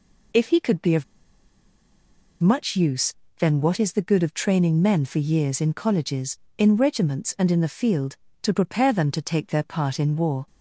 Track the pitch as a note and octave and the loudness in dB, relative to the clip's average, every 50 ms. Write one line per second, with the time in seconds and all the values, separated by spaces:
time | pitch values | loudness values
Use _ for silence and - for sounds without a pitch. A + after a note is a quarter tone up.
0 | _ _ _ _ _ _ - A#3 A#3 - E4 E4+ - - G#3 D#3+ - F#3 D#3+ D#3+ | _ _ _ _ _ _ 0 0 2 2 0 0 2 0 -2 0 2 0 0 0
1 | C#3 _ _ _ _ _ _ _ _ _ _ _ _ _ _ _ _ _ _ _ | -2 _ _ _ _ _ _ _ _ _ _ _ _ _ _ _ _ _ _ _
2 | _ _ _ _ _ _ _ _ E3+ F#3 B3 C#4+ - - - G3 F3 D3 C3 B2+ | _ _ _ _ _ _ _ _ 2 2 2 2 -2 -6 -2 0 0 0 0 -2
3 | - - - - - - _ _ E3+ D#3+ D3+ C#3+ C#3 E3 F3+ - A3 F#3 - G#3 | -6 -6 -8 -12 -20 -20 _ _ 0 0 2 2 0 0 0 0 -2 -2 -2 -4
4 | F3+ - G#3 F#3 E3+ D#3 _ - - G#3+ F#3+ F#3 F3 E3+ D#3+ D#3+ F3 G#3+ G#3 D#3+ | 0 0 2 2 2 -2 _ -4 -2 0 2 2 2 2 2 2 2 2 2 0
5 | C#3 - - D#3+ C#3+ D3+ D#3+ D#3+ D3 C#3 C3+ - D#3 D#3 D#3 - - A3+ G#3 F3 | -2 -2 -2 -4 -2 0 0 0 0 -2 -2 -2 -2 -2 -2 -2 -2 0 0 0
6 | C#3 - C#3+ C3 C3 C3+ - - - - _ - G#3 G#3 G#3+ G#3 C4 D4 - - | -2 -4 -6 -6 -6 -8 -12 -14 -18 -20 _ 2 4 4 4 4 2 0 0 0
7 | F#3 D3 C#3 - - - - - F#3 F3 F3 E3+ E3 D3+ - - B3 A#3 G3 D3 | -2 -2 -2 -4 -6 -10 -4 -2 0 2 2 2 0 -2 -2 -2 0 0 0 0
8 | C3+ C3+ - _ - - - _ - A3 F#3 - F#3 - - G3+ C4 C4+ A3+ G3 | -2 -4 -8 _ -20 -20 -20 _ -4 -2 0 0 -2 -2 0 0 2 2 2 2
9 | D#3 D3 - D#3 - - E3 D#3 - _ - D3+ D3+ - - D#3+ D3 C#3 C3 - | 0 0 -2 -4 -6 -4 -4 -4 -4 _ -4 -4 -4 -4 -4 -4 -4 -2 -2 -2
10 | D3 D3 D3+ D#3 E3+ D#3+ C#3 C3 C#3 _ _ _ | -2 0 0 0 -2 -2 -4 -6 -8 _ _ _